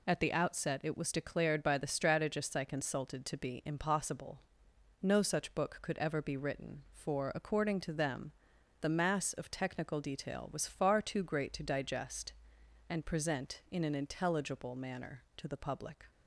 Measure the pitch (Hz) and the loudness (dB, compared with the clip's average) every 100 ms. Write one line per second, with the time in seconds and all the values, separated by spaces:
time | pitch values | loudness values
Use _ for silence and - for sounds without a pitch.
0 | - 175 160 160 175 - - 135 156 - | 2 2 2 4 2 0 -2 0 -2 -2
1 | 165 165 - 170 165 156 147 143 143 - | 0 -2 0 2 4 4 4 2 2 2
2 | 165 156 156 143 - 151 135 143 - 143 | 4 6 4 0 -2 -2 -2 -2 -2 -2
3 | 131 131 131 151 131 123 - 147 156 156 | -4 -6 -6 -4 -4 -4 -6 -4 2 2
4 | - 139 131 139 - _ - _ - _ | 2 -6 -8 -14 -18 _ -20 _ -20 _
5 | 190 208 196 156 - - 147 - - - | 4 6 6 0 0 -2 -2 -4 -6 -2
6 | 156 156 147 135 143 - - 147 - - | 0 0 -2 -2 -2 -4 -10 -12 -16 -8
7 | - 139 135 - - 208 214 196 - 156 | -2 0 0 -4 0 2 2 0 -2 0
8 | 147 123 147 - _ - _ _ 160 165 | 0 0 -8 -14 _ -20 _ _ 2 4
9 | 175 196 - - - - 190 - 156 151 | 4 4 0 -4 -8 -2 -2 -2 -2 -2
10 | 147 139 - 127 - 151 - - 190 214 | -2 -6 -6 -6 -6 -4 -6 4 6 6
11 | - 208 175 147 135 - - 139 135 127 | 4 -2 0 0 0 -4 -2 0 0 -4
12 | 127 - - - - - - - - 170 | -4 -8 -10 -12 -20 -20 -20 -20 -4 -4
13 | - 165 151 139 139 - - 185 156 143 | 0 0 2 0 -2 -10 -6 0 0 0
14 | 143 - 180 160 139 135 123 127 131 127 | -2 0 2 2 0 -6 -6 -6 -6 -8
15 | 123 127 - - 147 143 151 135 - 156 | -10 -14 -18 -12 -8 -6 -4 -4 -6 -12
16 | - _ | -20 _